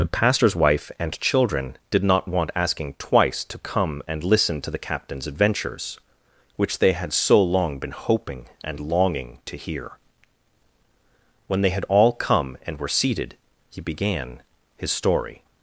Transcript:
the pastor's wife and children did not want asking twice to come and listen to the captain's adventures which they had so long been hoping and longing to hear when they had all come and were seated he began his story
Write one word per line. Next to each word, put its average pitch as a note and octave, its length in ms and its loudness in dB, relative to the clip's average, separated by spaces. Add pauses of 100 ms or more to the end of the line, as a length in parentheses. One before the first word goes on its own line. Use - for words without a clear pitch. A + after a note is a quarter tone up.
the - 160 -2
pastor's A#2 380 4
wife D2+ 340 2 (100)
and E2 200 -4
children D#2+ 560 0 (160)
did G2 140 2
not F#2+ 200 4
want E2+ 300 -2
asking E2+ 380 -2
twice - 500 2
to - 140 -10
come D#2 500 -2
and D#2 160 -4
listen F2 380 2
to - 100 -6
the D#2 60 -6
captain's D2 500 -6
adventures D2+ 720 -2 (560)
which - 240 -2
they F#2+ 140 6
had E2+ 180 -4
so A2 320 4
long F2 360 0
been C#2 120 -8
hoping C#2 540 -2 (180)
and D2+ 160 -8
longing D2 680 -2
to - 120 -10
hear C#2+ 340 -8 (1600)
when G2 160 0
they F#2 80 4
had F#2 180 -2
all G#2+ 240 6
come C#2 520 -2
and D2+ 140 -6
were D2 80 -4
seated E2+ 480 -2 (320)
he - 140 -12
began D#2 600 -4 (360)
his - 160 -4
story B1+ 480 0 (220)